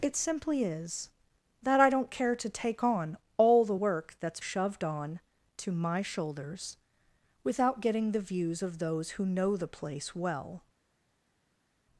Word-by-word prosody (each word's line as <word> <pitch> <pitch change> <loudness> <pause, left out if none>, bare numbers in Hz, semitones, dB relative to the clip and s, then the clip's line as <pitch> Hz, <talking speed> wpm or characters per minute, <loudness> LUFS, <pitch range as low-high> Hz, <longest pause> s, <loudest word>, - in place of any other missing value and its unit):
It 285 0 0
simply 310 -4 +1
is 165 -3 -5 0.5
that 265 +2 +4
I 270 0 +10
don't 260 -2 +1
care 245 -2 +1
to 240 -1 -5
take 230 +2 -4
on 195 -8 +1 0.2
all 230 +1 +9
the 210 -2 0
work 190 -5 -1
that's 165 -1 -5
shoved 195 -1 -3
on 155 +2 -4 0.4
to 200 - -5
my 170 +2 0
shoulders 155 -3 -6 0.7
without 255 -3 +2
getting 220 -1 +1
the 220 -1 0
views 175 -2 -3
of 175 -3 -5
those 160 -1 -2
who 200 -3 -3
know 190 +2 +1
the 170 -5 -4
place 145 +3 -8
well." 175 0 -5
190 Hz, 150 wpm, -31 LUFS, 165-230 Hz, 0.7 s, I